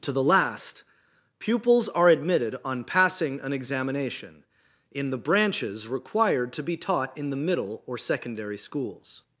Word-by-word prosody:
To 140 Hz, -, -2 dB
the 135 Hz, 0 st, 0 dB
last, 190 Hz, +7 st, +2 dB, 0.5 s
pupils 240 Hz, +1 st, +3 dB
are 175 Hz, 0 st, +6 dB
admitted 155 Hz, -7 st, +3 dB
on 130 Hz, -2 st, -3 dB
passing 180 Hz, -4 st, +2 dB
an 135 Hz, +1 st, -4 dB
examination 130 Hz, -, -4 dB, 0.5 s
in 140 Hz, -1 st, -4 dB
the 130 Hz, -, -3 dB
branches 150 Hz, -, +1 dB
required 130 Hz, -, 0 dB
to 150 Hz, -, -3 dB
be 170 Hz, +3 st, -2 dB
taught 135 Hz, -7 st, -2 dB
in 145 Hz, -1 st, -5 dB
the 135 Hz, -, -3 dB
middle 145 Hz, -, -2 dB
or 125 Hz, -, -6 dB
secondary 110 Hz, -3 st, -4 dB
schools. -, -, -8 dB
140 Hz, 145 wpm, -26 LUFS, 125-175 Hz, 0.5 s, are